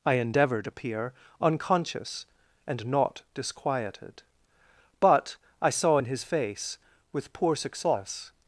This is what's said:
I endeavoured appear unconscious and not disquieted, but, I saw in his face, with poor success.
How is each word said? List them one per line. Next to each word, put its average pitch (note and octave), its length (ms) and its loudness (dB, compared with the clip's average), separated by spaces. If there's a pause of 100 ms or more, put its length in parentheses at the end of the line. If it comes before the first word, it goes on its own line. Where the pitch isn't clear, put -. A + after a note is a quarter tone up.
I C#3+ 100 4
endeavoured A#2+ 520 2
appear A#2 460 -6 (280)
unconscious - 840 0 (420)
and A#2+ 200 -6
not C3+ 340 0 (120)
disquieted, - 920 -6 (760)
but, - 360 6 (260)
I D#3+ 80 4
saw D#3 280 4
in C#3 100 2
his B2 180 -6
face, A#2+ 540 -4 (340)
with - 220 -6
poor E3 220 2
success. - 760 -4 (160)